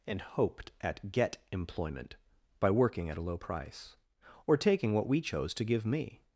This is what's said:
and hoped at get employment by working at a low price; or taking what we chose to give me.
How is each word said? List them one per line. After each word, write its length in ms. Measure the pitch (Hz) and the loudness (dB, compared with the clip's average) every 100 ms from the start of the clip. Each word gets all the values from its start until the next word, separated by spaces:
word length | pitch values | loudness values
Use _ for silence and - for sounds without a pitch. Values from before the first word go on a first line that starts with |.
| - | -6
and 140 | 95 | -6
hoped 500 | - - 107 - - _ | -4 0 0 0 -18 _
at 300 | 87 - 101 | -6 -4 -4
get 260 | 120 113 - _ | 0 0 -2 _
employment 640 | 95 85 - 80 67 - - _ _ _ _ | -6 -4 -4 -4 -4 -10 -18 _ _ _ _
by 120 | 98 | 4
working 380 | 107 123 - 85 | 6 4 2 -4
at 80 | 78 | -4
a 40 | |
low 160 | 85 | -4
price; 640 | 87 - 85 69 - - - _ _ - - | -6 -4 -6 -6 -14 -18 -20 _ _ -20 -10
or 120 | - 147 | 2 4
taking 360 | 214 196 113 | 6 4 4
what 140 | 107 107 | 2 2
we 140 | 147 | 0
chose 320 | - 76 65 | 0 -4 -4
to 120 | - | -4
give 200 | 110 117 | 0 0
me. 360 | 107 147 - - _ | 0 -2 -4 -12 _